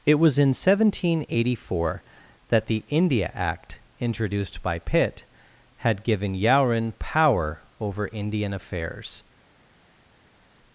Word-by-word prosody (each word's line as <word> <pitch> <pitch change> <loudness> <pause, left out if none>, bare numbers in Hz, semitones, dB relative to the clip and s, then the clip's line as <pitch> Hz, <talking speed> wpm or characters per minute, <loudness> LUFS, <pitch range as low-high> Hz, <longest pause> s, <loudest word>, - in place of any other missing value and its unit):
It 150 - +7
was 150 -2 +5
in 140 -2 +5
seventeen 185 -3 +3
eighty 115 -3 -1
four 85 -2 -1 0.5
that 110 -1 +2
the 110 -1 -1
India 145 - +2
Act, - - -5 0.2
introduced 105 -4 -3
by 85 -2 -2
Pitt, 85 - 0 0.5
had 110 -3 0
given 105 -4 0
Yowrin 115 +2 +2
power 110 - +2 0.2
over 105 -2 -3
Indian 105 -1 -4
affairs. 90 -4 -7
110 Hz, 110 wpm, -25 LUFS, 100-140 Hz, 0.5 s, It